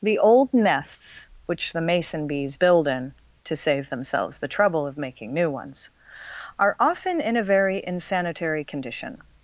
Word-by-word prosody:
The 215 0 +2
old 250 +5 +6
nests 225 -6 +1 0.2
which 175 -1 -3
the 165 - -3
Mason 165 -2 +1
bees 140 -1 -5
build 175 -3 +4
in, 130 0 -4 0.3
to 160 - -5
save 140 -2 +2
themselves 135 0 0
the 145 - -6
trouble 160 -3 +1
of 140 - -12
making 130 -4 -10
new 170 0 +1
ones, 135 0 -3 0.7
are 200 0 +2
often 355 +1 +1
in 235 -4 -1
a 230 - +1
very 195 -1 +1
insanitary 170 -4 -1
condition. 135 -5 -10
165 Hz, 160 wpm, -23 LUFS, 140-195 Hz, 0.7 s, old